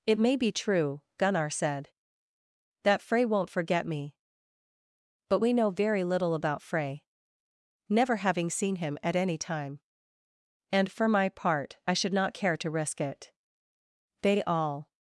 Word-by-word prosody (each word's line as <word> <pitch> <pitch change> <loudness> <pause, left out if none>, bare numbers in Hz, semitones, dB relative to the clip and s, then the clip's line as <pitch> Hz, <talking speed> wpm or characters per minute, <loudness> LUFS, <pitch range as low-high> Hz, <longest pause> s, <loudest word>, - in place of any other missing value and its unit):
"It 220 0 +4
may 240 +4 +5
be 245 -6 +1
true," 155 -10 0 0.2
Gunnar 185 -6 +2
said, 145 -2 -3 0.9
"that 200 -1 +5
Frey 235 +2 +2
won't 205 -6 0
forget 175 -1 0
me, 145 -2 -6 1.1
but 195 0 +3
we 235 +2 +3
know 225 -4 +3
very 205 0 +1
little 180 -2 +1
about 155 -2 -2
Frey, 150 -3 -4 0.8
never 235 +2 +4
having 180 -4 0
seen 195 +2 -1
him 150 -4 -4
at 170 +1 -1
any 180 -2 +1
time; 145 -3 -6 0.9
and 195 -1 +3
for 225 +1 +1
my 195 -3 +4
part 160 -8 -2
I 180 - +3
should 195 +2 +1
not 190 -1 +1
care 185 -6 +1
to 165 0 -4
risk 155 0 -3
it." 140 -2 -6 0.9
They 200 0 +3
all 155 -4 -2
180 Hz, 150 wpm, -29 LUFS, 155-200 Hz, 1.1 s, may